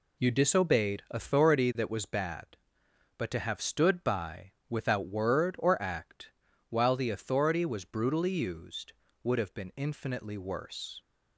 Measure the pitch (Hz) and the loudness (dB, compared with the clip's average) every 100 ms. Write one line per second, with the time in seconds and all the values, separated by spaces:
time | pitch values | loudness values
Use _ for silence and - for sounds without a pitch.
0 | _ _ 123 120 143 190 175 123 104 101 | _ _ 0 4 4 4 4 4 2 -4
1 | _ 113 - 139 160 143 123 120 110 110 | _ -8 0 4 4 4 2 0 -2 -4
2 | 101 104 90 80 - _ _ _ _ _ | -4 -4 -4 -8 -14 _ _ _ _ _
3 | _ - 113 120 113 104 - - 170 180 | _ -8 -4 -2 -2 -4 -4 2 2 4
4 | - 95 82 87 92 _ _ 113 120 104 | 0 -2 -4 -10 -16 _ _ -2 2 0
5 | 92 104 113 139 175 175 180 180 98 85 | 0 -2 2 2 0 0 2 2 0 -6
6 | - _ - _ _ _ _ 113 120 131 | -10 _ -20 _ _ _ _ 2 2 2
7 | 123 98 - 131 151 170 170 107 90 110 | 0 -2 0 2 2 2 -2 -4 -4 0
8 | 120 156 180 185 104 82 90 - - _ | 0 2 0 0 -2 -4 -10 -12 -14 _
9 | _ _ 120 123 101 - 92 - 143 147 | _ _ -2 0 0 -6 -10 -6 -6 -4
10 | 139 127 107 104 92 87 - - - - | -6 -6 -6 -6 -4 -6 -6 -12 -12 -14
11 | _ _ _ | _ _ _